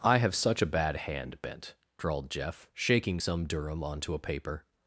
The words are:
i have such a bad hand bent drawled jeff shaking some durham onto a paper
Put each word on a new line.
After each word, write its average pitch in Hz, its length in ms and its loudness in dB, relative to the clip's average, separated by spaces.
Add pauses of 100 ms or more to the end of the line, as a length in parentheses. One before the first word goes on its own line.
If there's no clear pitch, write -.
i 123 140 8
have 113 160 4
such - 280 2
a - 40 6
bad 78 300 2
hand 67 460 -6
bent - 340 -10 (220)
drawled 71 340 -2
jeff 73 420 -6
shaking 107 460 2
some 85 280 0
durham 78 380 -2
onto 76 300 -4
a 78 60 -2
paper 73 460 -6 (220)